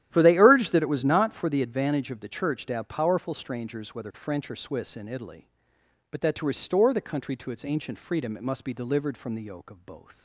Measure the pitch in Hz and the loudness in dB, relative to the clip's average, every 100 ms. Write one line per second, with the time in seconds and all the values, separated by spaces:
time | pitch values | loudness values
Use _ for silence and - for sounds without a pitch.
0 | _ 175 165 175 220 269 202 165 147 143 | _ 6 6 10 10 8 6 0 2 0
1 | 135 170 220 - 165 143 120 123 139 147 | 2 2 2 -2 -4 -2 -2 -2 0 -2
2 | 127 113 104 - 180 123 - 117 110 - | -4 -10 -10 -6 -4 -4 -6 -6 -6 -2
3 | 160 180 - 156 - 120 113 113 107 120 | 2 2 -2 -10 -8 -8 -8 -10 -10 -10
4 | 104 - - 147 - 120 - 131 - - | -12 -10 -4 -4 -4 -10 -6 -6 -6 -10
5 | 104 127 98 80 _ _ _ _ _ _ | -10 -8 -10 -14 _ _ _ _ _ _
6 | _ 139 160 - 151 127 - 180 233 226 | _ -2 -2 0 -2 -2 0 4 4 2
7 | - 143 - 131 - 117 143 151 - 110 | -4 -6 -4 -6 -6 -8 -4 -4 -4 -12
8 | - 170 123 107 123 131 - 120 120 143 | -4 -4 -2 -6 -6 -6 -6 -8 -2 -2
9 | 143 123 123 113 107 90 - 95 92 82 | -2 -6 -8 -8 -8 -14 -16 -20 -18 -20
10 | 85 - | -20 -20